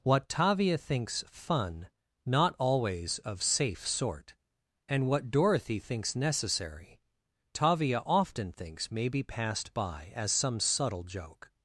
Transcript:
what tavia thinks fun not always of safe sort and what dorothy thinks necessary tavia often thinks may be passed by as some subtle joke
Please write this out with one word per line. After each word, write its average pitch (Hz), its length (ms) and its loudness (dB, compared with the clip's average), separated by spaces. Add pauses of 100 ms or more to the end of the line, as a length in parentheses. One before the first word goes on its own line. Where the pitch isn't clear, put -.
what 135 240 4
tavia 185 500 2
thinks - 480 -4
fun 92 640 -4 (360)
not 151 340 4
always 113 600 0
of 101 220 -8
safe - 440 0
sort - 500 -4 (520)
and 135 200 2
what 143 220 0
dorothy 139 480 4
thinks 110 380 -4
necessary 98 840 -2 (520)
tavia 151 540 2
often 143 460 2
thinks 82 420 -10
may 113 160 0
be 135 140 0
passed 110 500 -4
by 87 420 -4
as 107 180 -2
some 120 280 0
subtle 101 440 0
joke 90 460 -12 (160)